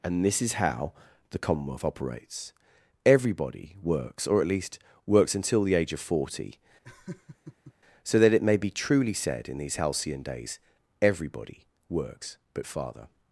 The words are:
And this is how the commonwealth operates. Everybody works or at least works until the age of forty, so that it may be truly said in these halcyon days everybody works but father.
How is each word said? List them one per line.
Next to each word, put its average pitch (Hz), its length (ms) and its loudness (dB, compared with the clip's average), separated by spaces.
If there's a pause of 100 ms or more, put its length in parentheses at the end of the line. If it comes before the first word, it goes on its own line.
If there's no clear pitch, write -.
And 90 220 0
this 101 160 0
is 117 120 -2
how 73 400 -2 (360)
the - 100 -6
commonwealth 69 460 -4
operates. - 680 -8 (520)
Everybody 98 760 2
works 78 460 -2
or 98 140 4
at 73 60 0
least 92 320 -4 (260)
works 101 300 6
until 101 280 0
the 95 100 2
age 85 200 2
of 76 60 -8
forty, 67 600 -4 (1400)
so - 160 2
that 110 140 8
it 113 100 4
may 107 140 4
be 98 140 -2
truly 127 440 0
said 62 340 -4
in 65 80 -8
these 71 200 -6
halcyon 73 460 -2
days 62 360 -10 (420)
everybody 82 640 0 (240)
works - 480 -6 (160)
but - 140 -8
father. 58 480 -12 (180)